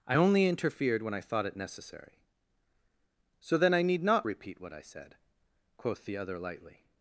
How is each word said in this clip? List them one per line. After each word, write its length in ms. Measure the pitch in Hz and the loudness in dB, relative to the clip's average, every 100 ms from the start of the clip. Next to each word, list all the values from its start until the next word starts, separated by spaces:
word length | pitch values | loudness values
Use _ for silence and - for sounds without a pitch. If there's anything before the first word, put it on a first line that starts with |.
I 120 | - | 2
only 300 | 131 185 202 | 4 6 6
interfered 560 | 190 170 160 - 135 110 | 4 2 -2 0 0 0
when 100 | 110 | -2
I 80 | 101 | -6
thought 240 | - 110 | -2 -2
it 100 | 98 | -2
necessary." 720 | 98 95 - - - - _ _ _ _ _ _ _ _ _ _ _ _ _ | -6 -10 -10 -16 -18 -20 _ _ _ _ _ _ _ _ _ _ _ _ _
"So 180 | - 160 | -2 2
then 160 | 180 | 4
I 80 | 175 | 4
need 220 | 180 180 | 2 0
not 240 | 190 226 | 2 0
repeat 340 | 110 98 98 - | 0 -8 -12 -14
what 140 | 90 | -14
I 80 | 76 | -14
said," 360 | - - 71 - _ _ _ _ _ - | -16 -18 -18 -20 _ _ _ _ _ -6
quoth 280 | 120 101 | -6 -4
the 120 | - 101 | -8 -8
other 220 | 95 90 | -8 -8
lightly. 480 | 90 87 82 78 _ _ | -8 -10 -18 -20 _ _